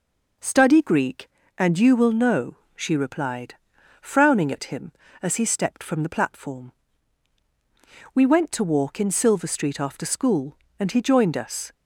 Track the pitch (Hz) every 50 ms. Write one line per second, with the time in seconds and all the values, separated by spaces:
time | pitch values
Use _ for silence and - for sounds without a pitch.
0 | _ _ _ _ _ _ _ _ - - - 269 262 254 294 320 - - 170 143
1 | 135 127 - - - _ _ _ _ _ _ - 190 180 170 165 226 262 262 226
2 | 233 233 220 226 247 247 214 139 120 131 - _ _ _ _ - - - 160 143
3 | 139 127 - - 147 127 123 123 123 - - _ _ _ _ _ _ _ _ _
4 | - - - 277 285 302 277 208 160 139 135 - - - 147 131 135 - _ _
5 | _ _ - - - 180 - - 226 214 - - 185 - _ _ - - 175 156
6 | 151 156 - - 190 - _ - - - 131 127 127 123 _ _ _ _ _ _
7 | _ _ _ _ _ _ _ _ _ _ _ _ _ _ _ _ _ _ - -
8 | - - _ 262 269 247 302 349 339 - - - 214 165 156 143 139 139 - -
9 | 208 202 - - - 233 214 175 - - - - - 143 139 - 143 139 - -
10 | 170 - - - - 262 208 147 131 135 - _ _ _ _ _ 202 180 - 247
11 | 220 - 269 254 226 170 139 127 113 - - - - - _ _ _